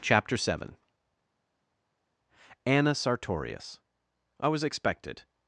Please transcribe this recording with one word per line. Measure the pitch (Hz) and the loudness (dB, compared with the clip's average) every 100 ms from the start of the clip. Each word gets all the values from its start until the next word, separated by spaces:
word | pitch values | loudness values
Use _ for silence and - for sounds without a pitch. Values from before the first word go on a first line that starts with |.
CHAPTER | - 110 - | 4 2 4
seven. | 120 - 80 - - _ _ _ _ _ _ _ _ _ _ _ _ _ _ _ _ - - | -4 -2 -4 -8 -18 _ _ _ _ _ _ _ _ _ _ _ _ _ _ _ _ -20 -6
ANNA | 123 139 147 | 2 4 4
SARTORIUS. | 143 127 120 - 85 60 50 - - _ _ _ _ _ _ | 2 0 0 -2 -4 -4 -8 -14 -20 _ _ _ _ _ _
I | 147 | -2
was | 156 | 0
expected. | 147 - 107 90 69 - _ _ | -2 -2 -2 -2 -8 -14 _ _